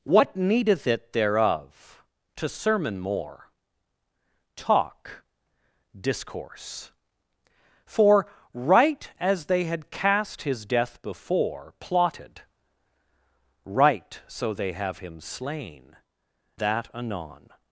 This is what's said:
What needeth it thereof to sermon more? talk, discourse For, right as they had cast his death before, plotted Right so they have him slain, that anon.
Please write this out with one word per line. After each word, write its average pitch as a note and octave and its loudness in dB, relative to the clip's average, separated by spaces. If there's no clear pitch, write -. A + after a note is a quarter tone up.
What G3 4
needeth F#3+ 0
it A#2 -2
thereof G#2 0
to D#3 -6
sermon D#3+ -2
more? F#2 -6
talk, - -2
discourse - -8
For, G#3 6
right G3 4
as F3+ 0
they F3+ 0
had E3 -6
cast G3+ -2
his A#2+ -4
death A#2+ 0
before, F#2+ -4
plotted F3 -2
Right A#2 0
so A2 -4
they G2 -4
have F#2 -6
him E2 -12
slain, F#2+ -12
that G#2+ -2
anon. F2+ -8